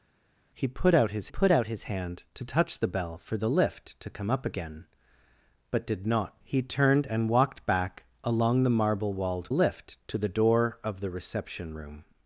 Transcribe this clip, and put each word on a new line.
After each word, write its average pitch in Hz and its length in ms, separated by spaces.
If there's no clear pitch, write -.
He - 140
put 175 260
out 113 180
his 101 180
put - 240
out 123 160
his 110 160
hand 90 420
to 123 100
touch - 340
the - 80
bell 85 360
for - 140
the 107 120
lift - 520
to - 80
come 104 200
up 131 160
again, 82 400
but 117 160
did 95 180
not 110 380
he 131 180
turned 139 440
and 113 240
walked 127 360
back 92 380
along 120 400
the 127 60
marble 107 440
walled 92 400
lift - 560
to - 100
the 101 120
door 113 540
of 101 180
the 101 80
reception 87 680
room. 76 280